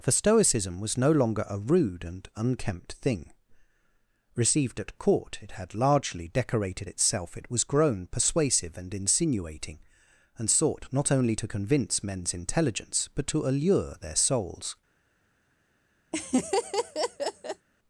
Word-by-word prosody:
For - - 0
Stoicism 120 - +4
was 110 +3 -3
no 135 +5 +4
longer 110 -8 +2
a 100 -1 -6
rude 105 - +1
and 90 +4 -12
unkempt 105 -5 -4
thing. - - -4 1.0
Received 120 +1 +2
at - - -11
court, - - 0
it 105 - -19
had 95 +1 -13
largely 130 -9 +1
decorated 100 -2 -3
itself: - - +1
it - - -15
was 115 -6 +2
grown 140 - +1
persuasive 120 - +2
and 90 +2 -11
insinuating, 95 - 0 0.6
and 110 -2 -7
sought 155 +6 +4
not 140 +2 +1
only 125 -5 +2
to 110 +1 -4
convince 110 +5 0
men's 95 -3 -4
intelligence 110 - -1
but - - -5
to 155 -1 -1
allure 140 +9 +1
their - - -12
souls. - - +1
110 Hz, 125 wpm, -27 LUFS, 95-140 Hz, 1.0 s, Stoicism